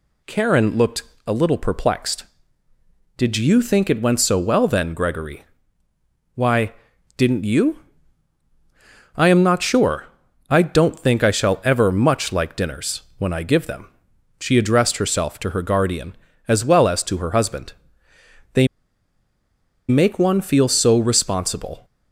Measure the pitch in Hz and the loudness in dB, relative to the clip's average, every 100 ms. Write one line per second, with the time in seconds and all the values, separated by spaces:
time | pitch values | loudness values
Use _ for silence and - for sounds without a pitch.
0 | _ _ - - 226 151 110 113 117 - | _ _ -8 -4 0 2 2 0 -2 -2
1 | - _ - 110 165 135 - 92 120 - | -16 _ -6 -2 0 0 -2 -2 -2 -4
2 | - - - _ _ _ _ _ _ _ | -8 -10 -14 _ _ _ _ _ _ _
3 | _ - 120 107 123 233 233 202 196 120 | _ -4 -2 0 2 2 2 0 0 -2
4 | 120 120 - 95 90 160 240 101 82 82 | 0 0 0 0 0 0 0 0 -4 -4
5 | 87 82 78 - _ _ _ _ _ _ | -4 -4 -12 -14 _ _ _ _ _ _
6 | _ _ _ - 123 117 110 - _ _ | _ _ _ -4 0 0 -2 -8 _ _
7 | _ - 127 120 104 123 277 320 _ _ | _ 0 0 2 0 2 0 -2 _ _
8 | _ _ _ _ _ _ _ _ _ - | _ _ _ _ _ _ _ _ _ -20
9 | _ - 170 180 180 180 - 254 123 76 | _ 0 4 4 4 0 0 2 2 -2
10 | - _ _ _ _ 151 175 156 170 - | -10 _ _ _ _ 2 4 2 2 0
11 | 131 117 110 - 101 95 127 127 101 95 | 0 2 2 2 0 0 0 2 2 4
12 | 139 131 - 92 82 - 87 67 - - | 2 0 -4 -4 -4 -6 -6 -6 -10 -10
13 | _ - 95 82 85 160 - - - _ | _ -8 -6 -6 0 -2 -2 -14 -16 _
14 | _ _ _ _ - 127 107 117 120 - | _ _ _ _ 0 2 4 2 0 -2
15 | 95 - 76 - 95 92 87 98 98 85 | -2 -2 -4 -6 -6 -6 -2 -2 0 -4
16 | 73 - _ _ - 113 123 175 110 87 | -10 -18 _ _ -2 -2 2 4 4 0
17 | - 90 87 113 110 69 64 - _ _ | -4 -6 -2 -2 -2 -8 -14 -20 _ _
18 | _ _ _ - _ - 131 _ _ _ | _ _ _ -20 _ 0 0 _ _ _
19 | _ _ _ _ _ _ _ _ - 127 | _ _ _ _ _ _ _ _ -2 0
20 | 190 - 185 190 - 139 131 - 120 117 | 0 0 0 0 0 2 2 2 2 2
21 | 117 120 - 92 90 90 - - _ _ | 2 0 -2 -4 -4 -8 -12 -14 _ _
22 | _ | _